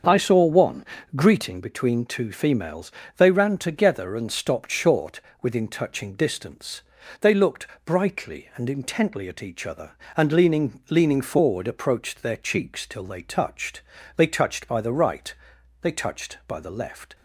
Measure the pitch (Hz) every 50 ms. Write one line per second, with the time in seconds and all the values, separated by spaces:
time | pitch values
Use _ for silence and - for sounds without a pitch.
0 | - 170 190 196 - - 196 185 175 160 151 185 170 95 - - - - - -
1 | - _ - 131 151 214 214 131 - - 95 92 90 107 _ - - 123 120 117
2 | 120 - - - 120 107 - - - 151 135 110 85 78 78 80 - - - -
3 | - - _ - 180 185 185 196 202 208 202 180 - 175 156 - 208 190 143 -
4 | 92 90 104 117 117 107 - - - - 131 120 - - - - - 170 143 90
5 | 73 - - - _ - _ _ - 123 113 120 110 107 - - 120 - - -
6 | 107 101 98 104 160 135 - - - - - _ - - - - _ _ _ _
7 | - - - _ - 208 214 202 196 160 - - - - - _ _ - 165 180
8 | 196 190 190 - - - 78 71 - _ _ - 120 123 139 139 127 - - -
9 | 220 202 - 101 95 90 - - - 95 87 - - 95 80 - 78 - _ _
10 | - - - - 156 147 156 170 180 170 156 151 151 131 - - _ _ 160 170
11 | 170 151 139 139 131 - - - 170 131 98 90 92 117 - - - 143 123 113
12 | - - - - - 120 110 - - - - 131 92 - - - - - - 107
13 | 92 95 95 90 87 - - - 151 - - - - - - - _ _ - -
14 | - - _ - 165 160 - - 135 - - - - - 123 113 104 117 123 151
15 | 165 110 73 - _ - - _ - - _ _ _ _ _ _ - 170 156 -
16 | - 95 - - - - - - _ - 95 78 78 87 92 113 110 - - -
17 | - _ - _